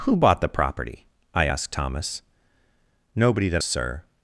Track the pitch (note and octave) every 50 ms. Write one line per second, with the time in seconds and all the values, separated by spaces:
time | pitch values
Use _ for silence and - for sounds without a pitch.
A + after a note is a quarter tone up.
0 | - C#4 A#3+ F3 - G#2 F2+ - - D2 - - D2 C2+ - - B1 A1+ - -
1 | _ _ _ _ _ _ _ F2 D#2+ C#2+ C2+ - - - - - C#2+ C2 C2 C#2+
2 | - - - - _ _ _ _ _ _ _ _ _ _ _ _ _ _ _ _
3 | _ _ _ A2 A#2 B2 A2 G2+ G2 F#2 E2 D#2+ - - - C#2 B1 B1 B1 D2
4 | - _ _ _